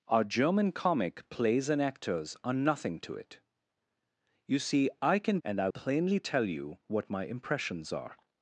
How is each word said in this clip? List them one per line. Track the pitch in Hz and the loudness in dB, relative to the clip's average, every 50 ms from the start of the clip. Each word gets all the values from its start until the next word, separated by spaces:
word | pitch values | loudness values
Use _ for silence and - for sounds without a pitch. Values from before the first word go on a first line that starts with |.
| _ | _
Our | - 113 113 110 | 4 2 2 2
German | 104 101 113 131 160 185 208 208 190 | 2 2 2 4 4 4 4 2 2
comic | - - - 185 170 131 95 82 - - - _ | 0 0 0 2 2 2 0 0 -2 -8 -18 _
plays | - - 117 110 113 131 135 143 | -4 0 2 2 2 2 2 0
and | 151 143 | 0 2
actors | 143 139 131 - - 113 90 82 78 78 - - - | 0 -2 -2 -4 -4 -2 -2 -2 -2 -6 -12 -6 -4
are | 123 127 | -2 -2
nothing | 131 135 156 147 - - 104 82 - | 2 2 2 0 0 -2 -6 -6 -6
to | - - - | -8 -10 -10
it. | 50 - _ - - _ _ _ _ _ _ _ _ _ _ _ _ _ _ _ _ _ _ _ _ _ | -10 -10 _ -20 -20 _ _ _ _ _ _ _ _ _ _ _ _ _ _ _ _ _ _ _ _ _
You | - 135 139 | -2 -2 -2
see | - - - 139 135 127 - _ | 0 2 2 2 2 2 0 _
I | - 147 185 208 | 2 2 2 2
can | 202 - 104 92 - | 2 0 0 0 0
and | 101 104 98 | -2 0 0
I | 95 | 0
plainly | 95 - - - 131 139 151 175 185 202 190 | 0 -2 -2 -2 0 0 2 2 2 2 0
tell | - - - 135 113 | 0 0 0 0 0
you | 98 82 71 69 73 82 - _ | 0 -2 -4 -6 -8 -10 -14 _
what | - 107 107 - _ | -2 -2 -2 -2 _
my | 101 95 95 | -6 -6 -4
impressions | - 120 123 - - 151 135 - - 95 82 78 - | -6 -8 -10 -4 -4 -4 -4 -2 -6 -6 -8 -6 -6
are. | - 71 64 - - _ _ _ _ _ | -6 -6 -6 -10 -14 _ _ _ _ _